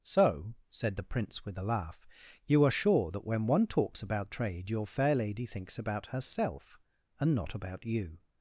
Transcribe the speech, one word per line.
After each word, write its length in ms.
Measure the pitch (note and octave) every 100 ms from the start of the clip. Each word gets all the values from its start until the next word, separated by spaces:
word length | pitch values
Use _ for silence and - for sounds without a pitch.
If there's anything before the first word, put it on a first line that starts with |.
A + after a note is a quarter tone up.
So," 520 | - - F3 D2+ G2 - _
said 280 | - A2+
the 80 | F#2+
prince 400 | - B2+ G#2 -
with 140 | - F#2
a 60 |
laugh," 440 | G2 A2+ D#2+ - - - - -
you 180 | - D3
are 80 | C#3+
sure 400 | - G#3 F3 F2+
that 140 | G2+
when 220 | G#2+ A2 A2
one 200 | D#3+ A3
talks 340 | - G#2+ -
about 320 | G2 G#2+ G2
trade 380 | - A2 F2 F2+
your 180 | A2 G#2+
fair 280 | - C#3+
lady 320 | C#3 G#2+ G#2 A#2+
thinks 320 | G2 F#2 -
about 280 | G#2+ G#2 -
herself 720 | C3 - - F#3+ F2 - - _ _ _ _
and 160 | D3+
not 200 | C3 D2
about 300 | - F#2+ F#2
you. 340 | A#2 A2+ F2 D#2+ _ _